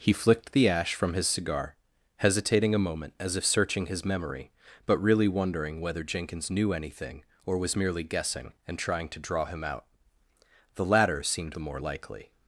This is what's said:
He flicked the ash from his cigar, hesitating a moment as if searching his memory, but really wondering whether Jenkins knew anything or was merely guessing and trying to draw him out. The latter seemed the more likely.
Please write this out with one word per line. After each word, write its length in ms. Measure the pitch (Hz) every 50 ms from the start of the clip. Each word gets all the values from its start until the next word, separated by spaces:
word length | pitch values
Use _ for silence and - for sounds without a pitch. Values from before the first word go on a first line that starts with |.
He 120 | - 107 101
flicked 400 | - - 151 151 - - - -
the 140 | 139 127
ash 280 | 101 87 82 82 - -
from 180 | - 98 90 82
his 140 | 92 85
cigar, 480 | - - - 87 80 76 71 69 - - _ _ _ _ _ _ _ _
hesitating 560 | - - 101 95 104 101 - 113 107 110 107 107
a 120 | 104 98
moment 280 | 87 80 80 82 80 _ _
as 160 | 95 92 87
if 100 | 95 -
searching 400 | - - 107 101 - - 101 92
his 180 | 82 95 87 -
memory, 460 | 98 98 92 85 73 67 69 - - _ _ _ - - - _
but 100 | - 104
really 300 | 78 95 107 110 107 107
wondering 520 | 101 90 98 95 92 85 82 76 76 78 80
whether 220 | 85 85 82 85
Jenkins 480 | 78 - - 90 87 - - 82 - -
knew 240 | 92 98 107 101 90
anything 500 | 80 78 73 - - - 64 64 64 - _ _ _ _
or 140 | - 92 90
was 160 | 92 90 -
merely 260 | 101 95 92 87 85
guessing 520 | 82 80 - 87 80 - - - 65 - - _ _
and 120 | - - -
trying 300 | - - 90 82 82 78
to 100 | - 78
draw 260 | 73 - 90 82 78
him 180 | 76 87 80 78
out. 220 | 76 67 55 _ _ _ _ _ _ _ _ _ _ _ _ _ _ _ _ _ _ _
The 120 | - 95
latter 360 | 90 104 110 110 90 78 71
seemed 340 | 69 - - - 85 76
the 80 | - 85
more 220 | 78 73 69 67
likely. 560 | 71 76 69 - - - 53 53 - _ _ _ _